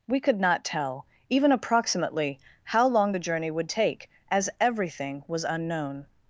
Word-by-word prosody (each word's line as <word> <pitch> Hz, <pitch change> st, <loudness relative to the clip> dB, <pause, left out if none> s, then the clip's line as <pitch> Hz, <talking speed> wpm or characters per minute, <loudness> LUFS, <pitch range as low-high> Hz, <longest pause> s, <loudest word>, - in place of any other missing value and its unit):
We 265 Hz, +4 st, +1 dB
could 275 Hz, -6 st, +2 dB
not 180 Hz, -2 st, +3 dB
tell, 140 Hz, -4 st, -4 dB, 0.2 s
even 275 Hz, +3 st, +5 dB
approximately, 170 Hz, -, +1 dB, 0.2 s
how 235 Hz, +3 st, +4 dB
long 210 Hz, -5 st, +3 dB
the 185 Hz, -3 st, -3 dB
journey 165 Hz, -1 st, -1 dB
would 165 Hz, 0 st, -3 dB
take, 220 Hz, -1 st, -1 dB, 0.2 s
as 195 Hz, +1 st, +2 dB
everything 145 Hz, -, -1 dB
was 165 Hz, 0 st, -4 dB
unknown. 155 Hz, -4 st, -4 dB
170 Hz, 150 wpm, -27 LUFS, 155-225 Hz, 0.2 s, even